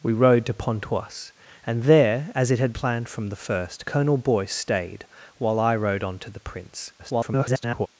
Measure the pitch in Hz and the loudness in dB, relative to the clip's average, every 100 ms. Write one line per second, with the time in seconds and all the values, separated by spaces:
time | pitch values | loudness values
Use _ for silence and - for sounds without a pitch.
0 | 117 113 127 120 120 117 - 110 - 101 | 0 6 6 6 4 -4 -4 -4 -2 -4
1 | - - - _ - - - 117 127 156 | -4 -16 -16 _ -20 -12 -6 0 6 6
2 | 117 120 160 143 127 120 131 113 127 117 | 6 2 -2 -2 0 2 0 -2 -2 -2
3 | 120 - 104 101 - 98 90 - - 143 | -6 -6 -6 -6 -4 -4 -4 -10 -4 0
4 | 143 139 127 110 98 - - 101 87 107 | 2 2 2 0 0 -6 -2 -2 -2 -12
5 | - - - _ 113 110 113 113 107 98 | -18 -20 -20 _ 0 2 2 2 0 -2
6 | 98 92 - 101 - 92 90 - - _ | -4 -6 -12 -14 -12 -14 -14 -14 -16 _
7 | - 120 117 131 131 123 120 117 104 | -4 -4 0 -2 0 -2 -2 -4 -6